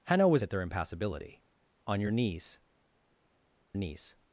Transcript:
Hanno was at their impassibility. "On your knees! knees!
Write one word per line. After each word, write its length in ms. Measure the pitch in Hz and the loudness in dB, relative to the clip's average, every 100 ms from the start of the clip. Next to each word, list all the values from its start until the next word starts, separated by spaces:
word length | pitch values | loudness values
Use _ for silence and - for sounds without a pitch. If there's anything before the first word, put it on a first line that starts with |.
Hanno 220 | - 185 190 | 2 6 6
was 160 | 151 | 6
at 80 | 101 | 2
their 100 | 98 | -4
impassibility. 800 | 90 92 82 85 104 76 - - _ _ _ _ - | -2 -4 -4 -4 -4 -4 -10 -16 _ _ _ _ -4
"On 160 | 101 | -2
your 100 | 104 | 0
knees! 480 | 113 117 82 - - _ _ _ _ _ _ _ _ _ _ _ 101 | 0 0 -2 -6 -6 _ _ _ _ _ _ _ _ _ _ _ -6
knees! 400 | 90 - - - _ | -6 -6 -8 -10 _